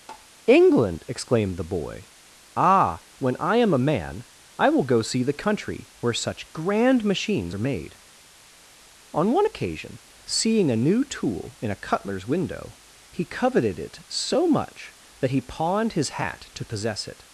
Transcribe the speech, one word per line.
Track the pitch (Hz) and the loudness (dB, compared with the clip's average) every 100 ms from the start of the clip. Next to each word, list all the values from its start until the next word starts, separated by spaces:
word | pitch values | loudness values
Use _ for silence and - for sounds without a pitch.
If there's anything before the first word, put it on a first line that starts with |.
| - - - - - | -20 -20 -20 -4 6
"England!" | 294 370 294 104 82 - | 8 8 6 2 0 -8
exclaimed | 131 - 117 101 90 | -10 0 2 2 -4
the | 82 | -4
boy, | 90 64 53 - - - - - 117 | -4 -6 -10 -18 -20 -20 -20 -8 2
"ah! | 160 190 117 82 - - | 4 6 4 -2 -14 -4
when | 131 123 | -2 -2
I | 156 226 | 0 2
am | 226 | 4
a | 139 135 | 2 2
man | 131 71 76 - - - - | 0 -4 -10 -14 -20 -18 0
I | 254 | 2
will | 302 | 2
go | 135 120 | 2 2
see | 110 127 | 2 -2
the | 123 147 | -2 -2
country | 208 208 - 85 - - | -2 -2 -4 -10 -12 -4
where | 120 | -4
such | 117 - 95 - | -2 -6 -8 -12
grand | - 165 208 247 254 | -6 -2 2 4 4
machines | 208 185 - 180 85 | 2 -2 -2 -2 -2
are | 95 | -4
made!" | 123 113 - - - - - - - - - - - - - | -4 -4 -8 -16 -20 -20 -20 -20 -20 -20 -20 -20 -20 -20 -6
On | 147 190 | -2 2
one | 320 | 2
occasion, | 415 - 95 78 - 107 - - - | 0 -2 -6 -6 -12 -18 -20 -20 -6
seeing | - 226 226 165 | -2 2 2 2
a | 113 | 2
new | 135 220 | 2 2
tool | 269 - 160 90 - - | -2 -4 -4 -4 -10 -8
in | 110 | -6
a | 98 | -6
cutler's | - - - 98 101 | -4 -4 -2 -8 -2
window, | 170 131 58 50 - - - - | -2 -2 -6 -14 -20 -20 -20 -14
he | - | -8
coveted | 175 - 254 247 117 87 | -8 -2 2 2 0 -2
it | 76 - - | -10 -14 -10
so | - - 240 349 | -8 -2 2 4
much | 220 80 - - - - - | 2 0 -12 -20 -20 -20 -6
that | 131 | -2
he | 131 | -2
pawned | - - 160 202 226 | -4 -4 -2 0 0
his | 180 131 - | -2 -4 -4
hat | 107 58 - | -6 -8 -16
to | - | -14
possess | - 107 110 104 - | -8 -6 -4 -6 -10
it. | - - | -14 -20